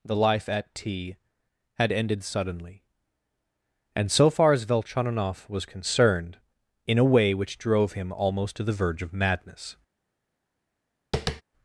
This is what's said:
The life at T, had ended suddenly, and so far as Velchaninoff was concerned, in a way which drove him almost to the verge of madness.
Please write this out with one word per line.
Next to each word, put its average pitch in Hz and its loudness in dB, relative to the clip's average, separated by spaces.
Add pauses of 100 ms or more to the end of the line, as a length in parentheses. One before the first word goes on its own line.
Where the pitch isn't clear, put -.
The 110 -4
life 107 2
at 104 -6
T, 92 -8 (580)
had 113 0
ended 104 -2
suddenly, 92 -8 (1120)
and 104 0
so 151 6
far 156 4
as 123 0
Velchaninoff 113 -2
was 98 -6
concerned, 92 0 (480)
in 117 2
a 120 6
way 110 4
which 98 -6
drove 107 2
him 92 -8
almost 98 -2
to - -6
the 107 -2
verge 90 -2
of 85 -10
madness. 95 -4 (1900)